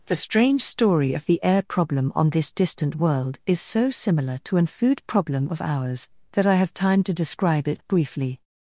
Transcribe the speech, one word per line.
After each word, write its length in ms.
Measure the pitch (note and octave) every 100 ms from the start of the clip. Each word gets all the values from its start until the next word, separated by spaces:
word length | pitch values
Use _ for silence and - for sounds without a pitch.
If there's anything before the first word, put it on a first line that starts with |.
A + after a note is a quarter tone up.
| -
The 80 |
strange 480 | F3+ - A3 B3+ C#4
story 500 | - - A3 E3 C3+
of 140 | C#3+ -
the 140 | E3+
air 180 | F3+ G3
problem 500 | - - E3 C#3 C3 -
on 140 | D#3
this 220 | D#3+ D3+
distant 460 | - F#3 - D3
world 440 | D3+ E3 C3+ C3 C3+
is 140 | - F3
so 300 | - A3 C4
similar 500 | - - D#3+ C3 B2+
to 120 | - F3+
an 100 | E3+
food 340 | - B3 C#4 -
problem 420 | G#3+ D#3 C#3 C#3
of 100 | D#3
ours 460 | E3 C#3+ B2+ B2+ - - -
that 140 | - G3
I 80 |
have 180 | F#3 F#3
time 300 | - F#3+ F#3+
to 80 | F#3+
describe 540 | F3 D#3+ - F3+ D3+ D3
it 180 | - -
briefly. 520 | F#3 C#3+ - C3+ C3 _ _